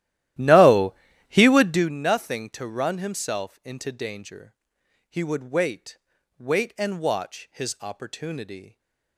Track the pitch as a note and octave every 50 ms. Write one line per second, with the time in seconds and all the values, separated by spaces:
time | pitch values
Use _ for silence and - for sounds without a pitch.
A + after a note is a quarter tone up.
0 | _ _ _ _ _ _ _ - C3 C3+ D3+ F3+ F#3 C#3 A2+ G2 F#2+ F#2+ _ _
1 | _ _ _ _ _ _ - G3 A3 C4 C4 C#4 B3 F3+ D#3 F3+ F3 D#3+ D3 C#3+
2 | C#3+ E3 G#3+ A#3 - - C3 A2+ A2 A2 - - C3+ A2+ A2 A#2+ C3 D#3+ F#3+ F3+
3 | F#3 G3+ G3 - - - A2 G2+ G2 G2 _ _ _ B2+ B2+ B2+ - C3+ B2+ A#2+
4 | A#2+ A2 G#2 G2+ G2+ - F#2+ G2 G#2 G#2+ _ _ _ _ _ _ _ _ _ _
5 | _ _ _ E3+ E3+ D3 D3+ C#3+ B2+ B2+ C3 E3+ F3+ D3+ G#2+ - _ - - _
6 | _ _ _ _ _ _ _ _ B2 B2+ D#3 F#3+ A#3 A#3 _ - G#3 G3+ G3 E3+
7 | D#3 D3+ A2+ F#2+ F#2 - - - - _ _ - C3+ A#2+ - _ - G#2 G2+ _
8 | B2+ A2+ - - D3+ D#3+ E3 C#3 G#2+ F#2+ G2 F#2 F#2+ G#2 A2 _ _ _ _ _
9 | _ _ _